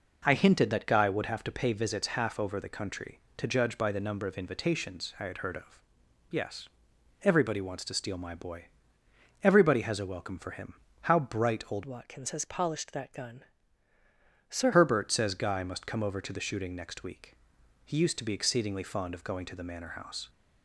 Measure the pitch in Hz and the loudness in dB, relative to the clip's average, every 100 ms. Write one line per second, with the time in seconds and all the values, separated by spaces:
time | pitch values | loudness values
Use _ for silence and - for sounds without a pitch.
0 | _ _ - 135 196 185 113 110 - 110 | _ _ 2 6 6 6 4 2 4 4
1 | 101 98 104 113 - - 127 107 110 104 | 6 2 -2 -4 -6 -2 -2 0 -2 -2
2 | - - 113 - 101 98 95 - 101 - | -4 -2 -2 -2 -4 -4 -6 -6 -6 -6
3 | - - _ - 120 131 120 - 107 101 | -12 -14 _ -6 0 2 2 0 -2 0
4 | 104 101 98 95 90 - 170 160 - 87 | -2 -2 -4 -6 -8 -2 0 0 -4 -8
5 | - - 95 90 92 85 - - _ _ | -12 -8 -8 -6 -6 -8 -12 -20 _ _
6 | _ _ _ 156 95 - - _ _ _ | _ _ _ -6 -6 -10 -16 _ _ _
7 | _ _ 202 165 117 104 92 90 - - | _ _ 6 6 4 0 -4 -8 -6 -6
8 | - 90 87 85 90 85 - _ _ _ | -6 -6 -8 -10 -10 -12 -14 _ _ _
9 | _ _ _ _ 196 202 160 123 110 101 | _ _ _ _ 8 8 8 6 2 -4
10 | 95 90 - 90 92 - 101 - _ _ | -4 -8 -8 -8 -8 -10 -14 -16 _ _
11 | - 170 131 110 117 110 - 101 135 120 | 4 4 4 2 2 2 -4 -6 -6 -12
12 | - - 127 156 - - 175 156 - 143 | -12 -10 -8 -6 -6 -2 -2 -2 -8 -8
13 | 127 - 120 120 - _ _ _ _ _ | -10 -12 -12 -14 -20 _ _ _ _ _
14 | _ _ _ _ _ - 254 175 156 110 | _ _ _ _ _ 0 6 6 6 4
15 | - - 107 95 107 95 92 90 - 113 | 0 0 0 0 -2 -2 -4 -8 -6 -2
16 | 104 95 - 98 - 104 92 90 85 - | -2 -4 -8 -8 -4 -4 -6 -8 -10 -10
17 | 92 - - _ _ _ _ _ - 143 | -12 -14 -20 _ _ _ _ _ -6 0
18 | 170 - 110 98 - 127 104 98 90 104 | 0 0 -4 0 0 0 -2 -6 -4 -4
19 | 90 87 - 92 90 92 87 85 82 - | -4 -6 -6 -6 -6 -10 -10 -10 -10 -12
20 | - - - _ _ _ | -10 -12 -12 _ _ _